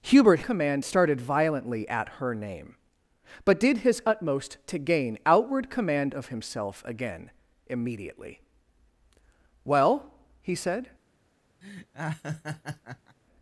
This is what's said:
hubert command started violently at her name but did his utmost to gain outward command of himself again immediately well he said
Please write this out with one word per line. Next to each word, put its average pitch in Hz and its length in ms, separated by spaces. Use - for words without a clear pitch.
hubert 220 380
command 143 440
started 156 380
violently 135 680
at 113 220
her 123 160
name 98 400
but 190 160
did 247 180
his 233 260
utmost 165 520
to 185 100
gain 139 480
outward 233 440
command 143 440
of 131 140
himself 107 580
again 113 460
immediately 117 720
well 143 480
he 180 140
said 180 340